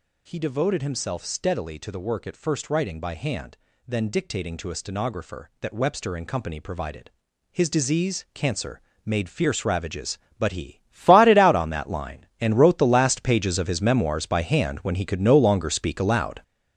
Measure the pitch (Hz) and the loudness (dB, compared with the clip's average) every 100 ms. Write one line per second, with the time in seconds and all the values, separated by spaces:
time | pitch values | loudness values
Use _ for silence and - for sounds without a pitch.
0 | _ _ _ 170 151 127 180 180 139 127 | _ _ _ -6 -4 0 0 0 -2 -4
1 | - 87 - - 180 151 80 78 - 90 | -4 -6 -8 -4 -2 -2 -4 -8 -8 -6
2 | 98 110 101 - - 143 - 151 117 80 | -4 -4 -6 -8 -4 -4 -2 -2 -2 -6
3 | 87 82 151 107 65 - _ _ - 120 | -8 -6 -6 -6 -8 -20 _ _ -6 -2
4 | 110 185 - 101 85 82 92 82 - 98 | -2 -2 -4 -6 -6 -8 -8 -8 -6 -4
5 | 120 92 - - - _ 117 110 135 - | -4 -6 -12 -16 -16 _ -8 -2 -4 -2
6 | 101 85 82 131 - 78 - 87 78 67 | -6 -6 -6 -6 -6 -8 -8 -8 -8 -10
7 | - _ _ _ _ - 165 160 131 160 | -18 _ _ _ _ -2 0 0 0 0
8 | 185 185 - - 143 104 67 57 _ _ | -2 -6 -12 -4 -4 -4 -8 -14 _ _
9 | - 107 92 - 160 - 113 87 82 73 | -2 -2 -2 -2 -2 0 -2 -2 -4 -8
10 | - - _ _ 107 87 69 _ _ _ | -10 -12 _ _ -4 -2 -10 _ _ _
11 | - 190 226 208 190 101 80 78 - 80 | 8 10 10 8 6 4 0 -4 -4 -6
12 | 69 69 _ _ 113 107 165 175 127 123 | -8 -14 _ _ 0 6 4 6 4 4
13 | 131 - - 117 95 87 85 85 104 131 | 2 0 0 2 2 -2 -2 0 2 2
14 | 80 78 - 85 82 151 78 69 95 90 | 0 -2 -2 -2 0 -2 -2 -4 -4 -4
15 | 95 92 101 143 110 101 80 - 85 - | -4 0 4 6 6 2 -2 -4 -4 -2
16 | 98 113 60 - _ _ _ | 0 0 -2 -8 _ _ _